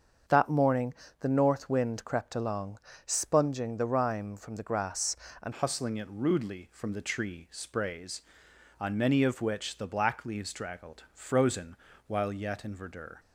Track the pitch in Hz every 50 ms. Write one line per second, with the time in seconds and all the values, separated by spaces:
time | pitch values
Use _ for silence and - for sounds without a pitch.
0 | _ _ _ _ _ _ 143 143 - - 151 143 139 135 131 127 123 123 - -
1 | - - _ _ - 131 135 139 139 139 139 139 - - 131 127 123 117 117 110
2 | - - - 117 - _ - 123 117 113 104 101 98 98 104 - _ - - -
3 | _ - - - - _ - 151 147 147 135 127 120 113 117 107 120 117 127 131
4 | 127 120 113 104 104 101 101 98 - - 113 104 107 - 117 104 98 92 - -
5 | - - - - - - - - - 113 117 - - 131 - - 131 117 110 107
6 | 104 92 101 104 123 156 180 160 117 98 101 90 90 _ _ - - 107 101 104
7 | 101 - - - 110 98 87 82 85 _ - - - - - 113 104 95 87 82
8 | 90 92 - - _ _ - - - - - - - - - _ 101 101 101 104
9 | 120 131 139 139 135 131 123 - 117 110 107 104 - - - - 107 87 101 104
10 | 104 113 - - - 120 107 104 98 - - - 107 87 90 87 - 82 80 -
11 | - _ _ - - - 131 127 131 131 - 101 85 82 87 _ - - - -
12 | _ - 107 104 101 101 101 98 104 104 101 - - 110 101 90 95 90 87 87
13 | 78 80 82 - _ _